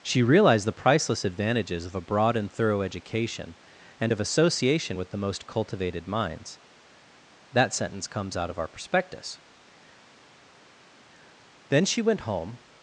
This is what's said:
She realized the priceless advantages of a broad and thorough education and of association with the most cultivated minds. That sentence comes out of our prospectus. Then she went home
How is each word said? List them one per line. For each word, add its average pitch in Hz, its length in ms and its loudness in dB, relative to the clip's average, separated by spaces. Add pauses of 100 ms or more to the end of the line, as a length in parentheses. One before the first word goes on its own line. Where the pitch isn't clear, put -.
She - 220 2
realized 127 420 6
the 107 80 0
priceless 131 500 2
advantages 95 640 -2
of 90 80 -10
a 92 80 -6
broad 107 340 2
and 104 160 -4
thorough 107 300 0
education 95 720 -6 (440)
and 113 140 2
of 104 80 0
association 147 800 2
with 92 160 -6
the - 60 -8
most 98 300 -4
cultivated 92 600 -4
minds. 95 520 -6 (920)
That 120 200 2
sentence 98 340 -6
comes 98 300 -8
out 90 140 -4
of 87 80 -8
our 80 100 -4
prospectus. - 720 -4 (2250)
Then 151 160 4
she - 160 -2
went 214 200 2
home 104 360 -6 (240)